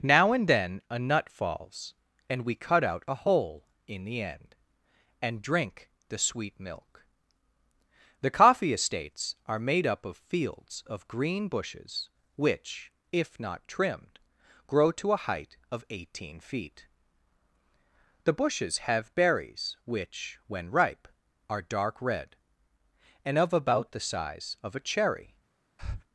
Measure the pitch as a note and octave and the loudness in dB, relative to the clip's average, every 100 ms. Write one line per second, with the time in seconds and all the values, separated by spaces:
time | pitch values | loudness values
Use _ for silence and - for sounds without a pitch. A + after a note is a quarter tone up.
0 | C#3 D3 G3 B3+ F#3+ A#2+ F2+ F#2+ _ A#2+ | 8 8 8 4 4 4 4 -6 _ -4
1 | B2 D3+ - - F2+ D#2+ - - - _ | 2 2 0 -4 -4 -4 -10 -14 -16 _
2 | _ _ _ B2+ A#2+ A2+ - E3+ A#2+ F2 | _ _ _ -4 -2 -4 2 4 4 -2
3 | - C3+ G3+ F3+ F2+ D2+ _ _ - G2 | -6 -2 4 4 2 -8 _ _ -12 -10
4 | G2 A#2+ F#2+ C#2 - _ _ _ _ _ | -6 -6 -6 -8 -18 _ _ _ _ _
5 | _ _ A#2+ A2+ A2+ E3+ G#2+ - - _ | _ _ -4 -4 -2 -2 -2 -8 -20 _
6 | _ G#2+ - A#2+ G2+ - F#2 E2 _ - | _ -2 -2 -2 -8 -8 -12 -12 _ -20
7 | _ _ _ _ _ _ _ _ _ _ | _ _ _ _ _ _ _ _ _ _
8 | - _ C3 - A3+ - F3 A2 - F2 | -20 _ -2 8 8 8 0 0 -2 -4
9 | D2 - - - - A2 A#2+ F3 D3 G2+ | -8 -10 -10 -10 -6 -4 0 0 0 -2
10 | G2+ F2 _ F3 B2+ - _ - - G#2+ | -6 -12 _ -2 -2 -4 _ -16 -10 -12
11 | - A2+ D3 F#3+ G#3 A2 - - - - | -8 -2 -2 -2 -2 -4 -4 -12 -10 -10
12 | - _ _ - C#3+ F2 - - - _ | -10 _ _ 0 2 2 -6 -12 -14 _
13 | _ F3 D#3+ - G#2+ F2 - - F#3 F2+ | _ -2 -2 -6 -8 -8 -10 -2 -2 -2
14 | - - _ _ _ - - C#3+ D#3 E3 | -12 -20 _ _ _ -20 0 4 4 2
15 | G3+ G#3 - F2 D2+ - _ A#2 - G2+ | 0 0 0 -4 -6 -20 _ -10 -8 -12
16 | F2 - E2 E2+ - B2+ E2 - - _ | -12 -14 -14 -14 -8 -8 -8 -16 -20 _
17 | _ _ _ _ _ _ _ _ _ _ | _ _ _ _ _ _ _ _ _ _
18 | _ _ - D3+ D4 - F2+ - - A2+ | _ _ 0 2 0 0 -4 -4 0 -2
19 | A2 - F3 B2 C#2 - - - - A2+ | 0 2 4 2 -4 -10 -12 -10 -6 -6
20 | F2 - - - - F#2+ E2+ C#3 C#3+ - | -4 -10 -12 -14 -10 -8 -2 2 2 0
21 | - _ _ _ - G#2 F2+ G#2 G#2 - | -20 _ _ _ -8 -8 -4 -2 -2 -2
22 | B2 G2 C2+ _ _ _ _ _ _ _ | -2 -2 -6 _ _ _ _ _ _ _
23 | _ _ C#3 D3 F3 E3+ C3+ A#2+ - A2+ | _ _ -2 2 2 2 2 2 0 -8
24 | - F2+ D2+ D#2+ - - G#2 - - - | -6 -4 -6 -8 -12 -10 -8 -8 -4 0
25 | G#3 G#2 - _ _ _ _ _ - - | 0 -2 -10 _ _ _ _ _ -8 -8
26 | _ | _